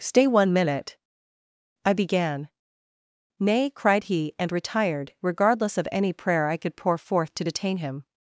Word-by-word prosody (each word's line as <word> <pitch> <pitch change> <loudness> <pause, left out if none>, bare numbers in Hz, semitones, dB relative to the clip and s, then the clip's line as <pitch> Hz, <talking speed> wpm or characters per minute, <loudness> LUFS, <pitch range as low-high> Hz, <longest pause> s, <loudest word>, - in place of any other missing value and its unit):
"Stay 255 +1 +5
one 210 -8 +5
minute," 170 -7 0 0.9
I 200 - +5
began. 170 -7 -1 0.9
"Nay," 220 +7 +2
cried 210 -6 +2
he, 160 -6 -2
and 180 -1 -2
retired, 175 - -2
regardless 205 +4 +2
of 180 - -1
any 195 -1 0
prayer 165 -3 0
I 160 +2 -1
could 165 0 -6
pour 175 -2 0
forth 170 -2 -2
to - - -3
detain 190 +3 -2
him. 140 -3 -8
180 Hz, 150 wpm, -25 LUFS, 160-200 Hz, 0.9 s, Stay